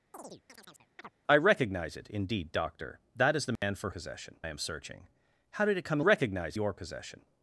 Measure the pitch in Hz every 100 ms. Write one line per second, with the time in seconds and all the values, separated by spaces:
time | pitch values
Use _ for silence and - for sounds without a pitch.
0 | _ - 208 196 _ 233 196 - _ -
1 | - _ - 147 180 202 120 92 80 -
2 | - 104 95 92 82 92 80 _ 69 -
3 | _ 117 131 151 - 117 101 98 98 87
4 | 71 60 - - 80 73 - 78 - -
5 | - _ _ _ _ - 208 190 - 147
6 | 170 208 117 92 80 107 104 - 82 65
7 | - - _ _